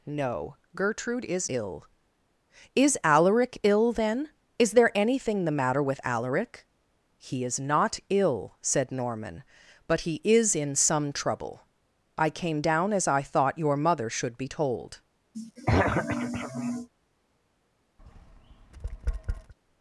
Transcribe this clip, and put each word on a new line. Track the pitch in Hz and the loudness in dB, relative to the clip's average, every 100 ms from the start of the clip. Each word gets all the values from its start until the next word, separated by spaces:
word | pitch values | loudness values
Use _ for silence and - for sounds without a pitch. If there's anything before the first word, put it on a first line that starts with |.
'No; | - 147 131 95 107 - _ | -8 -4 -4 -4 -8 -12 _
Gertrude | 175 196 214 - 247 | -4 -4 -2 -4 -6
is | - 180 - | -4 -4 -2
ill.' | 127 101 78 - _ _ _ _ _ _ - - - | -4 -4 -10 -14 _ _ _ _ _ _ -20 -2 4
'Is | 285 - | 4 4
Alaric | 160 151 175 226 247 - | 4 6 6 4 0 0
ill, | 208 208 233 | 2 4 2
then? | 226 220 233 311 _ _ - | 0 -2 -2 -6 _ _ 0
Is | 233 | 4
there | 220 233 202 | 6 4 4
anything | 214 269 - 208 | 2 0 0 0
the | 165 | 0
matter | 147 127 131 | 0 0 0
with | 139 135 | 0 -2
Alaric?' | 127 117 127 147 233 - _ _ _ _ _ _ | -4 -4 -2 -2 -4 -12 _ _ _ _ _ _
'He | - 131 | -10 -6
is | 123 120 | -4 -4
not | 135 151 214 - _ | 0 2 0 -2 _
ill,' | 196 190 113 104 _ | 2 2 0 -6 _
said | - 147 127 | -2 -2 -2
Norman, | 131 120 110 104 82 - - - - - | -4 -6 -6 -10 -14 -20 -20 -20 -20 -4
'but | 165 | -2
he | 175 151 | -2 -2
is | 208 226 220 | 4 4 4
in | 156 143 139 | -2 -2 0
some | - 156 147 | 2 2 -2
trouble. | - 139 110 53 - _ _ _ _ _ - | -2 -4 -4 -8 -14 _ _ _ _ _ -2
I | 156 | -2
came | - 175 151 | -2 -4 -2
down | 160 160 196 | 0 2 2
as | 202 170 | 0 2
I | 139 | 0
thought | 139 160 135 165 | 0 2 2 2
your | 151 | 0
mother | 143 160 160 113 | 2 2 0 -2
should | - 127 117 | -4 -6 -6
be | |
told.' | 135 - 143 104 - - _ _ _ 220 - - - - 185 - 233 247 240 247 247 240 240 240 - _ _ _ _ _ _ _ _ _ _ _ - - - - _ - - - - - - - - - - - _ _ | -10 -2 -2 -2 -6 -18 _ _ _ -18 -18 -6 2 2 2 0 -2 -4 -6 -8 -8 -6 -6 -6 -10 _ _ _ _ _ _ _ _ _ _ _ -20 -20 -20 -20 _ -20 -20 -12 -12 -4 -4 -4 -6 -6 -10 -20 _ _